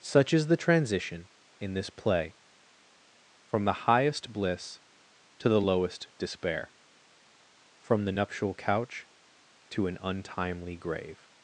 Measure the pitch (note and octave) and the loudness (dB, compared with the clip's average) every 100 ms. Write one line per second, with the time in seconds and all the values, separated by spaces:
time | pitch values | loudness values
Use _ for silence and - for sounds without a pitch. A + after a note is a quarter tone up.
0 | - - D3 D#3+ D3+ E3 - E3 C3 F#2+ | 6 4 6 2 4 2 4 2 4 -2
1 | - E2+ E2+ _ _ _ G2+ F#2+ F#2+ - | -2 -10 -14 _ _ _ -6 -4 -6 -2
2 | A2 F2+ D#2+ - _ _ _ _ _ _ | 2 2 0 -10 _ _ _ _ _ _
3 | _ _ _ _ _ A2 G2+ F#2 - A#2+ | _ _ _ _ _ 2 2 2 4 4
4 | C#3+ D3 - G#2+ F#2+ F2 - - _ _ | 4 -2 -10 -2 -2 -2 -8 -16 _ _
5 | _ _ _ _ A#2+ G#2+ G2 F#2 F2+ - | _ _ _ _ 2 4 4 2 0 -4
6 | - _ F#2 - F2+ D#2+ - _ _ _ | -18 _ -10 -6 -6 -6 -8 _ _ _
7 | _ _ _ _ _ _ _ _ - A2 | _ _ _ _ _ _ _ _ -2 0
8 | G2+ G2 G2+ - G2+ F#2 - G#2 A#2+ - | 0 -2 -4 -2 -6 -4 -2 -2 -2 -12
9 | - _ _ _ _ _ _ - F#2 F#2 | -16 _ _ _ _ _ _ -4 -2 -2
10 | F#2+ F#2+ F#2+ - F2+ F2 F2 E2+ E2+ D2+ | -6 -6 -8 -6 -4 -4 -8 -8 -6 -8
11 | D#2 D#2+ - _ | -8 -16 -20 _